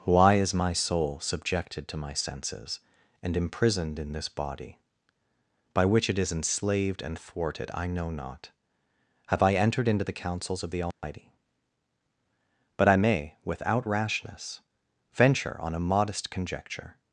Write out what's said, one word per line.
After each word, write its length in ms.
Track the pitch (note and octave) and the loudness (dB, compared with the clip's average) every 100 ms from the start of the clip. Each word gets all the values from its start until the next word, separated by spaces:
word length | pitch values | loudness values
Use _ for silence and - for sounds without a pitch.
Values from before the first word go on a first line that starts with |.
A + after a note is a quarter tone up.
Why 300 | - F2+ F#2+ | 6 8 8
is 180 | G2+ F#2+ | 8 2
my 220 | F2+ F2+ | 0 0
soul 460 | E2+ - F2 D2+ D2 | -2 -2 0 0 -2
subjected 680 | - F2 - F2+ - - D2 | -6 -6 -2 -4 -4 -10 -8
to 80 | D#2+ | -8
my 160 | D2 | -6
senses, 680 | D2 - C#2 - - - - _ _ _ _ | -6 -6 -8 -10 -10 -12 -12 _ _ _ _
and 160 | F2+ F2 | -2 -2
imprisoned 640 | E2+ - A#2 F#2+ D#2+ D#2 | -2 2 0 2 -4 -6
in 140 | D2+ | -6
this 160 | D#2 - | -8 -8
body 500 | - C#2+ C2+ C2 - _ _ _ _ _ _ _ _ _ | -6 -6 -6 -12 -16 _ _ _ _ _ _ _ _ _
by 120 | F#2+ | 2
which 240 | F#2+ A2+ - | 4 4 2
it 80 | G2 | 0
is 140 | F#2 | 0
enslaved 720 | E2 - - G2+ G2+ G2 F#2 | -2 -2 -2 -2 0 -2 -4
and 160 | D2 D#2+ | -8 -10
thwarted? 500 | - - E2 - - | -10 -4 -4 -4 -8
I 140 | - F2 | -6 -4
know 200 | F2 E2 | -4 -4
not; 420 | D#2 C2 C2 - _ _ _ _ _ _ _ - | -6 -10 -12 -18 _ _ _ _ _ _ _ -4
have 160 | F#2+ | 4
I 120 | G2 | 4
entered 340 | F#2+ G#2+ B2 A#2 | 6 2 2 0
into 160 | G#2 | 0
the 120 | G2 - | -2 -4
counsels 460 | F2 F2 - F#2 | -6 -6 -6 -6
of 80 | E2+ | -4
the 120 | F2 | -4
Almighty? 500 | F2 - D2+ - - _ _ _ _ _ _ _ _ _ _ _ _ _ _ - | -4 -6 -12 -12 -20 _ _ _ _ _ _ _ _ _ _ _ _ _ _ 4
But 100 | G2+ | 6
I 80 | |
may, 400 | G2 G#2+ F#2 D2+ _ | 6 4 2 -4 _
without 420 | F#2 E2+ - A#2 | -8 -4 -2 -2
rashness, 760 | A#2 G#2 G#2+ - - - - - _ _ _ _ _ | 0 -4 -2 -6 -8 -14 -14 -16 _ _ _ _ _
venture 460 | - B2+ C#3 - - | 4 6 6 -2 -6
on 160 | D#2+ | -4
a 80 | E2 | -2
modest 480 | F2 G2 G#2 - - | 2 2 2 -4 -8
conjecture. 640 | - F2+ - - - E2+ - _ | -6 -6 -8 -10 -14 -14 -20 _